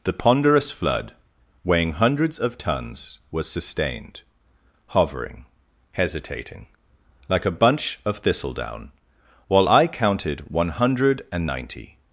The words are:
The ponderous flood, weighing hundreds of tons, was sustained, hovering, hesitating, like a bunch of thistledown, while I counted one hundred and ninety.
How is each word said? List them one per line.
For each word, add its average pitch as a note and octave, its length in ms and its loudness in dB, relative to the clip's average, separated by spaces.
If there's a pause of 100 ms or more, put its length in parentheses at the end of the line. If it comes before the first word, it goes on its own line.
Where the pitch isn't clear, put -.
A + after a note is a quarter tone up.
The F#2 100 -2
ponderous C#3+ 580 4
flood, A#1+ 420 -4 (500)
weighing E2+ 300 2
hundreds C#3 460 0
of A#2 180 -2
tons, B1 640 -6 (120)
was D#2+ 160 -2
sustained, - 720 -4 (680)
hovering, C#2+ 580 -2 (460)
hesitating, - 760 -4 (640)
like F#2 160 0
a F#2+ 60 2
bunch A#2+ 520 2
of G#2 140 -2
thistledown, A#1+ 720 -4 (580)
while F#2+ 220 4
I C3 160 8
counted G2 640 -2
one E2 220 0
hundred C3 520 0 (100)
and F2 160 -2
ninety. B1+ 540 -8 (140)